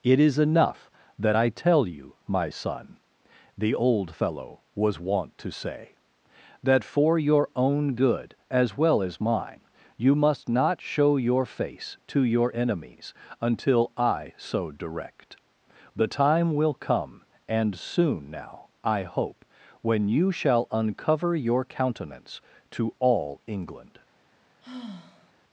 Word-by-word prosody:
"It 130 +2 +6
is 150 -1 +5
enough 155 +2 +3 0.3
that 110 +1 +3
I 115 +2 +4
tell 155 +4 +3
you, 75 -7 -12
my - - -1
son," - - -8 0.6
the 110 +2 0
old 105 -9 +1
fellow - - -5
was 105 -1 0
wont 95 +3 -3
to - - -8
say, - - -9 0.7
"that 130 -3 +4
for 155 +6 +3
your 150 -1 +3
own 140 +1 +1
good 125 0 +1 0.2
as 125 -5 +1
well 160 -6 +4
as 90 -2 -5
mine, 115 +1 -2 0.4
you 135 +5 +4
must 150 -2 +2
not 130 +9 +1
show 145 -1 +2
your 125 0 +2
face - - -8
to 140 - +1
your 120 0 +2
enemies 110 - -4 0.3
until 120 +1 +2
I 120 0 -1
so - - -4
direct. 80 +3 -11 0.6
The 110 - +2
time 155 +5 +3
will 150 -1 +1
come - - -3 0.2
and 110 -3 0
soon 90 - -1
now, 75 - -13 0.2
I 110 -2 +1
hope, 90 -1 -5 0.3
when 110 -3 +1
you 175 - +3
shall 130 -9 +2
uncover 155 +10 0
your 125 -3 0
countenance 130 -2 -6 0.3
to 115 -1 -3
all 105 - +1
England." 100 -5 -10
120 Hz, 130 wpm, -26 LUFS, 110-145 Hz, 0.7 s, It